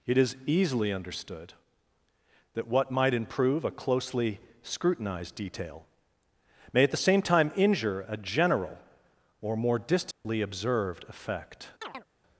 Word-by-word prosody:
It 125 Hz, +1 st, +1 dB
is 130 Hz, -2 st, +4 dB
easily 145 Hz, -, +2 dB
understood 90 Hz, -2 st, -8 dB, 1.0 s
that 115 Hz, 0 st, -5 dB
what 130 Hz, +3 st, +2 dB
might 130 Hz, 0 st, +3 dB
improve 130 Hz, +6 st, +1 dB
a -, -, -1 dB
closely 125 Hz, -5 st, -1 dB, 0.2 s
scrutinized 100 Hz, -, -2 dB
detail, 100 Hz, -4 st, -9 dB, 0.9 s
may 130 Hz, +2 st, +7 dB
at 140 Hz, -, +5 dB
the -, -, -1 dB
same 195 Hz, +1 st, +5 dB
time 165 Hz, -4 st, +4 dB
injure 110 Hz, -, +2 dB
a 110 Hz, -1 st, -5 dB
general 95 Hz, -3 st, +1 dB, 0.6 s
or 110 Hz, +1 st, -3 dB
more 120 Hz, +1 st, +1 dB
distantly 115 Hz, -, -2 dB
observed 100 Hz, -1 st, -2 dB
effect. -, -, -9 dB
120 Hz, 120 wpm, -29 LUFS, 105-135 Hz, 1.0 s, may